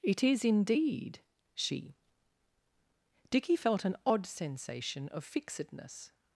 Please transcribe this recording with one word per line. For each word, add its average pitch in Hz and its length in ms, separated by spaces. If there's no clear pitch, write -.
"It - 200
is 262 200
indeed," 226 760
she. - 400
Dickie 262 260
felt 226 300
an 190 180
odd 220 220
sensation 135 840
of 147 140
fixedness. - 880